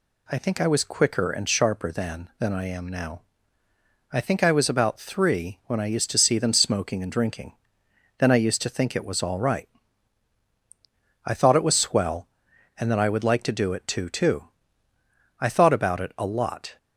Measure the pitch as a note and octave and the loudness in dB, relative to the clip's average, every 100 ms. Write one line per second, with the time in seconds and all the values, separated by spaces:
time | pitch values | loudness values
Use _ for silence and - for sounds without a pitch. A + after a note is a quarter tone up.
0 | _ _ _ C3+ - F#3+ E3 C#3+ - - | _ _ _ -6 -4 -2 0 0 -2 0
1 | D3+ - F2 G2+ G2+ - A#2 G#2+ E2+ E2 | 0 2 -2 -2 -2 2 2 2 -4 -4
2 | F2+ E2 E2+ _ G#2+ F#2+ F#2 F2+ F2+ F2+ | -6 -8 -12 _ -4 -2 -4 -6 -6 -6
3 | E2 E2+ _ _ _ _ _ _ _ _ | -8 -10 _ _ _ _ _ _ _ _
4 | _ C3 - F#3+ F3 D3+ C3+ B2+ A2 - | _ -6 -2 2 4 4 2 2 0 -2
5 | - - F#3+ F#2+ E2+ - _ A2+ G#2+ A2+ | -10 0 0 0 -4 -12 _ -4 -2 -2
6 | - G#2+ - A2+ A#2 A2 - G2+ F#2+ G2 | 0 2 4 4 2 2 2 0 -2 -6
7 | F#2 A#2+ A2+ - - _ _ _ _ _ | -4 -2 -2 -4 -16 _ _ _ _ _
8 | _ _ B2+ A#2+ A2 - A#2+ - B2+ - | _ _ 4 4 4 0 -4 -4 -2 -4
9 | - F#2 F2+ F2+ B2+ A2 - _ _ _ | -6 -4 -4 -2 -2 -2 -8 _ _ _
10 | _ _ _ _ _ _ _ _ _ _ | _ _ _ _ _ _ _ _ _ _
11 | _ _ - A2+ C3 C#3+ D#3 - - A2+ | _ _ -8 2 4 4 2 0 2 0
12 | E2+ E2+ - _ _ _ _ - A#2 A2 | 0 -6 -10 _ _ _ _ -6 -2 2
13 | G#2 G#2+ A2+ A#2+ - A2 G2 F#2 - - | 2 2 0 0 -2 -2 -2 -2 -6 -6
14 | F2 - E3+ F2 - _ _ _ _ _ | -6 0 0 0 -8 _ _ _ _ _
15 | _ _ _ _ B2 - E3+ C3 G2+ F2+ | _ _ _ _ -2 4 4 4 0 -2
16 | F#2+ - G2 A2+ A#2+ - - - _ | -6 -4 -4 -2 -4 -6 -16 -20 _